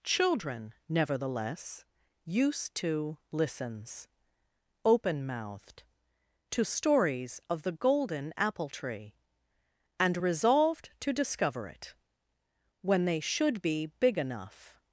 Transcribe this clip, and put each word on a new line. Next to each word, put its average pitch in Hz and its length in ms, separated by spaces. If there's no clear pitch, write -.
Children, 147 680
nevertheless, 135 960
used 262 500
to 156 420
listens, 123 760
open 185 420
mouthed, 110 580
to 226 160
stories 160 720
of 165 140
the 185 80
golden 175 640
apple 202 320
tree, 107 480
and 180 180
resolved 226 760
to 285 120
discover 147 540
it, - 280
when 185 240
they 170 140
should 262 420
be 156 260
big 247 180
enough. 123 640